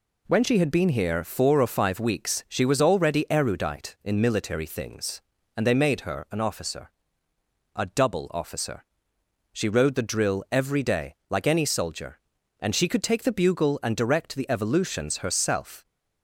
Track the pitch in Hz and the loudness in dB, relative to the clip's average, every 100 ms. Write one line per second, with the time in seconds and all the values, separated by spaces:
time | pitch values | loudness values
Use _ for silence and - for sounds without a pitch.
0 | _ _ - 185 247 226 165 170 185 120 | _ _ 0 2 4 2 4 2 2 2
1 | 87 85 85 - 131 147 120 - 101 95 | 0 0 -4 2 4 4 2 2 0 0
2 | 117 95 - - - - 127 139 151 196 | -2 -2 -4 -6 -4 0 2 4 4 4
3 | 160 147 - 151 131 87 82 71 - - | 2 0 0 0 2 0 -4 -6 -14 -12
4 | - 104 117 104 - 82 80 - 62 57 | -2 2 2 0 -2 -6 -6 -8 -10 -8
5 | - - _ _ _ - 110 127 147 120 | -10 -10 _ _ _ -2 2 2 2 0
6 | - 71 76 104 110 - 85 - - _ | -4 -8 -8 -4 -4 -4 -10 -10 -14 _
7 | _ _ _ _ _ _ _ - 95 - | _ _ _ _ _ _ _ -6 -4 0
8 | 131 87 71 85 80 82 - - _ _ | 0 0 -6 -8 -6 -8 -8 -10 _ _
9 | _ _ _ _ _ - 107 113 139 131 | _ _ _ _ _ -4 2 4 4 2
10 | 113 110 104 98 - 131 135 143 123 90 | -2 0 2 0 0 -2 0 -2 0 -2
11 | 71 _ _ 95 147 165 147 - 85 - | -4 _ _ -2 2 0 0 -2 -2 -6
12 | 67 - _ _ _ _ - - 175 226 | -12 -14 _ _ _ _ -2 0 2 0
13 | - 233 - 208 180 180 147 143 117 110 | 0 0 0 2 2 4 0 0 -2 0
14 | 117 160 - 135 127 117 107 156 190 - | 2 0 -2 -8 -2 -2 2 0 0 -4
15 | 73 - 92 - - 101 - - _ _ | -4 -4 -2 0 0 -2 -6 -20 _ _
16 | _ _ | _ _